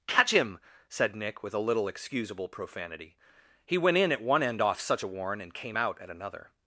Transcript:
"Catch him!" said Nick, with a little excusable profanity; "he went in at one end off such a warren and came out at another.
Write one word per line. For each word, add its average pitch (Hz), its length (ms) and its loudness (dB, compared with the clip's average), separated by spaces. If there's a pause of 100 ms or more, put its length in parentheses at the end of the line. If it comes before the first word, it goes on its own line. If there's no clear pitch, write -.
"Catch - 240 6
him!" 120 280 4 (300)
said 107 260 0
Nick, 107 280 -6
with 101 100 -6
a 107 60 0
little 110 280 2
excusable 98 640 -6
profanity; 82 640 -10 (500)
"he 180 120 0
went 175 200 4
in 185 140 4
at 120 100 0
one 135 220 4
end 117 180 0
off 101 180 4
such - 240 -2
a 104 60 -4
warren 95 340 -4
and 87 120 -14
came 110 240 -8
out 113 240 -2
at 90 100 -14
another. 87 400 -10 (160)